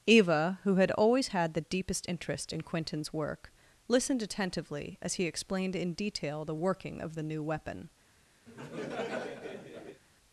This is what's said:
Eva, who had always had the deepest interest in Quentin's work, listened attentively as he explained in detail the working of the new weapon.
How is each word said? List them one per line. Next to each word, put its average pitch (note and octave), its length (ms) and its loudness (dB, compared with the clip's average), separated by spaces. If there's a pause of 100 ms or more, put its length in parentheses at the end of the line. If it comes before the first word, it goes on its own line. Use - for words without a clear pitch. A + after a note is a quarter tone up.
Eva, F#3 560 8
who G3+ 120 4
had F#3 160 6
always B3 380 4
had E3+ 240 0
the E3 80 0
deepest F#3 460 -4
interest - 460 -6
in D#3+ 100 -6
Quentin's D#3 500 -4
work, - 400 -6 (360)
listened B3 340 2
attentively F3+ 800 -4
as F3 120 -4
he F#3 120 0
explained F#3+ 500 -2
in E3+ 180 -2
detail D#3 520 -4
the D#3+ 80 -4
working E3+ 480 -2
of D#3+ 140 -8
the D#3 80 -6
new D#3 180 -4
weapon. D3+ 480 -6 (2500)